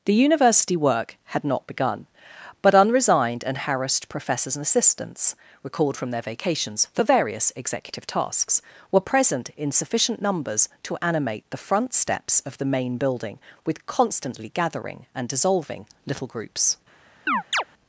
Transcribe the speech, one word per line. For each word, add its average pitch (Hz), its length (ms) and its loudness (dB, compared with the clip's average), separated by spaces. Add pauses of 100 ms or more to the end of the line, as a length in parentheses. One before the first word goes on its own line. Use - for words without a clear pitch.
The 202 100 4
University 254 600 6
work 135 500 0
had - 180 -4
not 135 240 0
begun, 123 400 -2 (560)
but 196 100 8
unresigned 196 720 4
and 135 120 -4
harassed 131 540 -4
professors 135 460 -4
and 147 80 -8
assistants, - 720 0 (260)
recalled 139 340 -2
from 127 140 -6
their 120 140 -4
vacations 113 720 -4
for 233 80 2
various 151 520 2
executive - 520 -8
tasks, - 560 -2 (280)
were 190 200 2
present 254 460 2
in 143 140 -2
sufficient - 480 -2
numbers 160 480 -2 (160)
to 175 200 -6
animate 147 480 -2
the - 120 -10
front 220 300 0
steps - 540 -2
of 123 100 -12
the 139 80 -4
Main 127 320 0
Building 120 400 -2 (260)
with - 220 -4
constantly 127 640 -2
gathering 135 640 -6
and 123 160 -6
dissolving 135 560 0 (220)
little 135 200 -6
groups. - 520 -4 (1080)